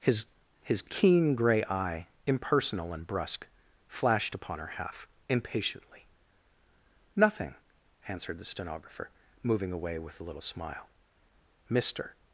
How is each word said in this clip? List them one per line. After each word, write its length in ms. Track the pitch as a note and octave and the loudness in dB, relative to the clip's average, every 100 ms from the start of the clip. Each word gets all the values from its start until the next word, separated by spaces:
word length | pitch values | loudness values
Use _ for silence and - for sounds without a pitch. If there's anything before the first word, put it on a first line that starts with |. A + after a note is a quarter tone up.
His 240 | - A2 - _ _ _ | 4 2 0 _ _ _
his 180 | - A2 | -2 -2
keen 540 | - - G3 F3 D#3 | -2 4 8 8 6
grey 280 | B2 A#2 A2 | 4 4 4
eye, 420 | G#2 F#2+ F#2 E2 E2+ _ | 2 -2 -2 -4 -10 _
impersonal 680 | - C3+ - C#3+ - F#2+ E2+ | -2 -2 2 2 2 -4 -6
and 140 | E2 | -8
brusque, 400 | E2 F#2+ D#2+ - - _ _ _ _ | -4 -4 -2 -6 -10 _ _ _ _
flashed 460 | - B2+ G#2+ - | 0 4 4 0
upon 240 | G#2 - D#2 | -6 -8 -8
her 220 | D#2+ - | -8 -8
half 280 | - - - _ - | -8 -10 -20 _ -2
impatiently. 800 | B2+ - A2+ - - _ - _ _ _ _ _ _ _ _ _ _ _ - | -2 0 -2 -2 -6 _ -20 _ _ _ _ _ _ _ _ _ _ _ 2
"Nothing," 380 | G#3+ - D#2+ - _ _ _ _ - | 4 2 -12 -12 _ _ _ _ -10
answered 300 | F2+ - E2 | -8 -6 -6
the 80 | F#2 | -6
stenographer, 640 | - F2 D#2+ - - - _ _ _ | -6 -6 -8 -10 -12 -12 _ _ _
moving 300 | A#2+ A2 F#2+ | 0 0 0
away 240 | F2+ E2+ E2 | -4 -4 -6
with 200 | D#2+ - | -8 -12
a 20 | |
little 160 | E2+ D#2+ | -12 -6
smile. 480 | - - D#2+ - - _ _ _ _ _ _ _ _ | -6 -6 -10 -10 -16 _ _ _ _ _ _ _ _
"Mister. 480 | A#2+ - - - - _ | 0 0 -4 -10 -12 _